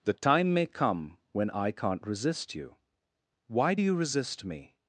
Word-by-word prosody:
The 105 - +2
time 160 - +4
may 170 -1 +4
come 90 - -2 0.2
when 105 +1 0
I 100 0 -1
can't 95 -3 -3
resist 115 +11 -3
you." - - -12 0.7
"Why 125 +11 +3
do 205 - +1
you 195 -2 +3
resist 140 - -1
me?" 80 -6 -11
125 Hz, 170 wpm, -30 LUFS, 100-165 Hz, 0.7 s, time